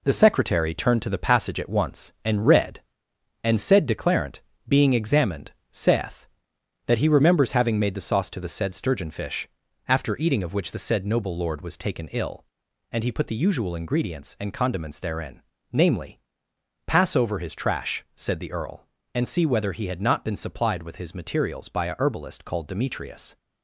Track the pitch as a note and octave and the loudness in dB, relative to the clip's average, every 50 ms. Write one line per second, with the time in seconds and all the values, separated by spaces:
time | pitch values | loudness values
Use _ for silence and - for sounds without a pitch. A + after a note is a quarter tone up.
0 | _ C#3+ C3 - - D#3+ - - - - G#2 E2+ D#2+ D#2+ E2 - - B2 A#2+ A#2 | _ 2 6 6 6 6 6 4 0 2 2 0 0 0 -2 0 2 2 2 2
1 | - G2+ G2 - - - B2 A2+ - - E2+ F2 - - G#2 G#2 F2+ D2+ - - | 0 -2 -4 -2 2 2 2 2 2 -2 -4 -6 -6 -2 0 0 0 0 -4 -8
2 | - - _ _ _ A2 G#2+ G2+ G#2+ B2 D#3+ - - - - - _ _ _ _ | -8 -8 _ _ _ 0 0 4 6 6 6 6 4 0 -10 -18 _ _ _ _
3 | _ _ _ _ _ _ _ _ - A#2 A2+ G#2+ - - G3 G3+ D#3+ A#2 G#2+ - | _ _ _ _ _ _ _ _ 0 2 2 4 6 6 6 6 6 2 -2 0
4 | - E3+ F3+ A2+ D2 C#2 - - _ _ _ _ _ - C#3 C#3+ C#3+ C#3 B2+ A#2 | 0 0 0 0 -2 -4 -10 -16 _ _ _ _ _ 2 4 4 6 4 4 2
5 | G#2+ G#2+ C#3 D3+ C#3 G2+ E2 C#2+ C#2 - _ _ _ _ - - - F3+ D3 - | 2 2 2 2 2 2 -2 -6 -10 -16 _ _ _ _ -4 2 4 4 4 2
6 | - - - - - _ _ _ _ _ _ _ _ _ _ _ _ - A#2+ G#2+ | 0 -8 -12 -20 -20 _ _ _ _ _ _ _ _ _ _ _ _ 0 2 2
7 | C#3 D#3 D3+ C3+ C3+ E3+ F3+ D#3 C3+ - - B2 B2 A#2 A2 G#2 G#2 G2+ F#2 G2 | 4 4 6 6 6 6 6 6 2 2 2 2 2 2 2 2 2 0 0 -2
8 | - - A2+ G2 F#2+ - - F#2+ F2 E2+ - - G#2 G2 F#2 - - B2+ C3 - | -2 0 0 0 0 -2 -6 -6 -4 -2 -2 -2 -2 -2 -4 -2 0 -2 0 0
9 | F2+ D#2+ - - D#2+ C#2+ - - - _ _ _ _ _ _ _ _ - B2+ C3+ | -2 -8 -6 -8 -8 -6 -6 -8 -10 _ _ _ _ _ _ _ _ 0 0 0
10 | - A#2 G#2 - D3 E3 D3 G#2+ F#2 E2+ G2 G2+ F#2 - - G#2 - - A#2 G2+ | 2 -2 -2 0 0 0 2 0 0 -2 -4 -4 -4 -4 -4 -2 0 2 0 0
11 | F#2+ G2+ A2 A#2 G2 G2 F2 E2+ F2 E2 D#2 D2+ E2 F2 - - - A2 F#2+ - | 2 0 0 0 0 -2 -2 -2 0 -2 -2 -4 -4 -8 -8 -4 -4 -4 -4 -4
12 | D#2+ D2 - B2 F#2+ - - - _ _ _ _ _ _ _ _ _ _ - A#2 | -10 -6 -4 -4 -4 -4 -6 -10 _ _ _ _ _ _ _ _ _ _ -4 -2
13 | A2 B2 - - D3 - A2+ A2 D3 G#3 F#3 C3+ G#2 F2+ E2+ E2 E2+ E2 C3+ E3 | -2 -2 -2 -2 -2 -2 -2 0 0 0 2 0 -2 -2 -2 -4 -4 -2 -2 -2
14 | C#3 F#2 D#2+ D2 C#2+ - - _ G#2 G2+ - - B2+ C3 G#2+ F2+ D#2+ D2+ D2 - | -2 -2 -6 -8 -8 -10 -8 _ -6 -6 -2 -2 -2 -2 -2 -4 -6 -6 -8 -6
15 | - E2+ D#2+ E2 D#2 C2+ A#1+ - _ _ _ _ _ _ A#2+ B2 F3 F3+ B2+ E2+ | -6 -4 -4 -4 -6 -8 -12 -18 _ _ _ _ _ _ 0 2 2 2 2 0
16 | C#2+ C#2+ - _ _ _ _ _ _ _ _ _ _ _ _ _ _ - - E3+ | -4 -10 -16 _ _ _ _ _ _ _ _ _ _ _ _ _ _ 0 2 2
17 | F#3+ - - C#3 A#2+ G#2 G#2 E2+ E2+ D#2+ - - - A2 F2 C#2 - - - - | 2 4 2 2 2 0 -2 -4 -6 -8 -8 -4 -2 -2 -2 -2 -4 -6 -8 -8
18 | - _ _ - - - F#2+ D#2+ F2+ D#2+ F2 E2+ D#2 - - - _ _ _ _ | -10 _ _ -6 -2 -2 -2 -2 -4 -6 -6 -6 -6 -8 -10 -14 _ _ _ _
19 | _ _ _ B2 A#2+ - - F3 E3+ D3 B2+ G#2+ G2+ G2+ E2+ - A2 F2+ F2+ E2+ | _ _ _ -2 0 0 2 2 2 2 2 2 0 -2 -4 -4 -4 -6 -4 -2
20 | G2 A#2 C#3+ - _ A2+ G#2 F2+ - F2+ - - A#2+ A2+ G2 E2+ E2 E2 - - | 0 0 0 0 _ -4 -4 -2 -4 -6 -4 -2 -2 -2 -2 -4 -6 -10 -10 -8
21 | F#2 D#2+ - F2+ E2 - - D#3 C3+ F2 C#2+ C2+ - - - F2+ F2 F2 E2+ - | -10 -8 -8 -8 -8 -4 -2 -2 -2 -2 -4 -8 -12 -6 -4 -2 -2 -2 -2 0
22 | C3 D3 A2+ E2+ D2 C2+ - - - - F#2 E2+ D#2 - F2+ F#2+ B2 C3+ - - | 0 0 0 -4 -8 -8 -10 -12 -8 -6 -4 -4 -4 -4 -4 -4 -2 -4 -4 -8
23 | C#2+ C2 - - - - - _ _ _ _ _ | -10 -12 -8 -8 -10 -10 -10 _ _ _ _ _